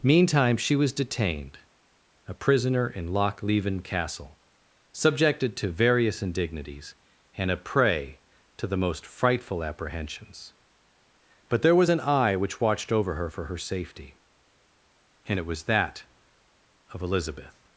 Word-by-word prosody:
Meantime 145 -4 +6
she 120 +6 +2
was 140 -1 +3
detained 100 - -3 0.7
a - - -8
prisoner 130 -2 +2
in 90 -5 -7
Loch 100 0 0
Leven 100 -2 0
castle, - - -6 0.5
subjected 150 -6 +2
to 100 - -2
various 115 +3 +3
indignities, 80 -6 -6 0.4
and 95 -1 -1
a 90 - 0
prey - - +1 0.4
to - - -5
the 95 - -3
most 90 -4 -2
frightful 125 -9 0
apprehensions. 75 0 -9 1.0
But 120 - +1
there 165 +2 +7
was 180 -1 +6
an 170 -1 +4
eye 130 -10 +3
which 95 +4 -4
watched 110 0 +1
over 100 -6 +1
her 85 +1 -4
for 80 - -9
her 90 -2 -8
safety; 90 0 -8 1.1
and 100 -3 -1
it 85 - -6
was 80 -1 -6
that - - +1 0.9
of 90 - -12
Elizabeth. 90 -5 -4
100 Hz, 135 wpm, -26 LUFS, 85-125 Hz, 1.1 s, there